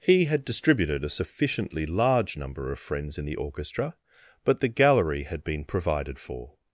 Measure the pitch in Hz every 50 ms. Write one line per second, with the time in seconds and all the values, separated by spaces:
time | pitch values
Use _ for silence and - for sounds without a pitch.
0 | - - 185 185 170 147 156 147 135 - 117 - - 160 147 110 85 73 73 69
1 | 71 73 - - 90 - - - 147 139 - - 104 - - 78 78 76 85 101
2 | 117 131 131 120 107 - - 76 69 67 67 69 67 65 69 - - - 76 71
3 | 73 73 73 - 73 73 - - - 73 - - 76 - - - 131 160 - _
4 | _ _ _ _ - - _ _ _ 127 135 - - 120 117 - 135 143 139 117
5 | 87 78 71 71 69 - - 76 - 80 78 73 71 - - 95 80 85 76 73
6 | 69 69 65 - - - 67 62 60 64 _ _ _ _